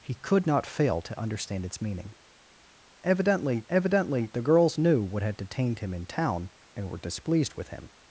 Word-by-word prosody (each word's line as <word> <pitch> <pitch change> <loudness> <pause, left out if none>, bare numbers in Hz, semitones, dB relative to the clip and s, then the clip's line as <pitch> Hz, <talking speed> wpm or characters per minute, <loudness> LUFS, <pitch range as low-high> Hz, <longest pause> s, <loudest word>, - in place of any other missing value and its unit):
He 130 - -7
could 195 - +2
not 145 -2 +3
fail 140 - +1
to - - -10
understand 105 -3 -5
its 90 +3 -8
meaning. 105 0 -7 0.9
Evidently 185 - +2
evidently 185 - +2
the 120 - -2
girls 160 +5 +5
knew 155 -5 +5
what 100 +1 -4
had 105 -1 -2
detained 115 +4 -3
him 95 -3 -6
in 90 -1 -8
town 95 - -3 0.2
and 95 -3 -7
were - - -8
displeased 155 - -1
with - - -9
him. - - -13
120 Hz, 180 wpm, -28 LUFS, 100-165 Hz, 0.9 s, girls